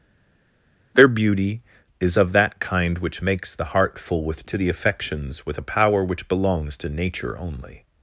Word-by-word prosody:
Their 135 - +11
beauty 110 -1 -1 0.4
is 90 -1 +3
of 90 -1 +3
that 100 +1 +3
kind 85 -2 -1
which 85 0 -5
makes 95 0 -2
the - - -7
heart - - +1
full 85 -3 -3
with 80 +1 -7
to 110 - -3
the 95 -2 0
affections 75 -5 -2
with - - -7
a - - -6
power 105 -2 +2
which 90 -1 -5
belongs 90 -6 -1
to - - -6
nature 85 +4 -3
only. 80 -8 -12
90 Hz, 170 wpm, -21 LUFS, 85-100 Hz, 0.4 s, Their